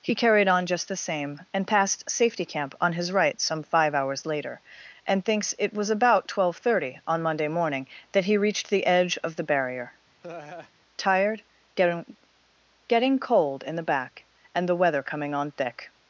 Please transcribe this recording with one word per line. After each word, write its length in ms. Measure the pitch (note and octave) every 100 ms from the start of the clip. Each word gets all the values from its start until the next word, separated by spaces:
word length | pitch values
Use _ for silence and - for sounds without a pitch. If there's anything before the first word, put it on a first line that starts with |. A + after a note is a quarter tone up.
He 120 | -
carried 320 | A3+ A#3 G#3+ F#3+
on 180 | F3+
just 220 | F3+ F3 -
the 100 | F#3
same 440 | - D#3 C#3+ C#3+ -
and 140 | G3 F#3
passed 420 | G#3+ G3 - -
Safety 340 | - A#3 -
Camp 300 | E3+ D#3 C#3 -
on 120 | F3
his 180 | E3+ F3
right 280 | F#3+ D#3 -
some 220 | - D#3+
five 320 | D3 E3 D#3
hours 320 | D3 C3+ C3+
later, 340 | D#3+ D3+ C3 A#2+ - - - -
and 180 | - G3
thinks 300 | F#3 G#3+ - -
it 160 | G3+
was 160 | G#3 G3+
about 360 | G#3+ B3 G3+ -
twelve 300 | - F3+ E3+
thirty 420 | A#3+ G#3+ C3+ C3
on 160 | - E3
Monday 260 | D#3+ D#3 D3+
morning 380 | E3+ E3 C3+ C3+ - -
that 140 | G3
he 100 | F#3
reached 360 | G#3 G#3 G#3 -
the 160 | G3 -
edge 320 | F3+ F3+ -
of 160 | E3
the 80 | D#3+
Barrier, 500 | D#3+ C#3+ B2+ B2+ B2 _ _ _ F3 E3+ D3 E3+ D3 _ _ -
tired, 440 | G3 F#3+ G3+ A3 _ _ _ -
getting 380 | F3 E3+ - - _ _ _ _ _ _ -
getting 300 | A#3 B3+ C4+
cold 440 | - A3+ D3 C3+
in 140 | - E3
the 60 |
back 420 | E3 C#3+ B2+ - _ _ _
and 140 | F3+ F3+
the 80 | F3
weather 260 | F3+ D3
coming 320 | - D3+ D3
on 160 | C#3+ D3
thick. 380 | - B2+ - - _